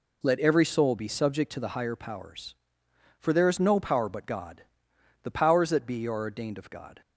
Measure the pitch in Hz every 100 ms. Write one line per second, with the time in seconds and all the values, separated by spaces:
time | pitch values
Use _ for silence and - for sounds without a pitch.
0 | _ _ 139 131 151 160 160 - 139 110
1 | 110 - 147 143 143 - 110 127 120 117
2 | - 101 87 80 - _ _ _ _ _
3 | _ _ - 156 180 180 185 202 - 131
4 | 107 101 - 104 85 - - _ _ _
5 | _ _ 120 - 160 170 160 160 117 120
6 | 113 110 107 104 110 95 - 90 78 76
7 | _